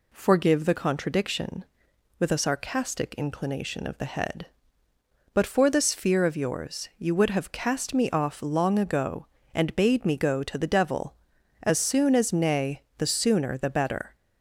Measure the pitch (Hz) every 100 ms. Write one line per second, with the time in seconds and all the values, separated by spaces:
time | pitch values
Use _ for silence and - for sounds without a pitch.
0 | _ - - 190 165 156 156 165 160 143
1 | - 180 202 - - - - _ _ _
2 | _ _ 175 156 151 143 - 262 254 -
3 | - - 147 - 139 139 - - 127 -
4 | 135 - - 165 - _ _ _ _ _
5 | _ _ _ - 196 - 277 294 - -
6 | 190 185 175 151 131 - - - - _
7 | 170 170 214 190 - - 240 262 - 262
8 | 233 156 147 - 147 156 180 208 196 147
9 | 135 - - _ _ - 165 - 208 247
10 | 170 143 151 135 139 139 160 196 165 -
11 | - _ _ _ _ _ - 160 - 269
12 | 285 254 233 170 160 143 135 143 _ -
13 | 151 - 226 208 131 131 143 143 135 -
14 | - _ _ _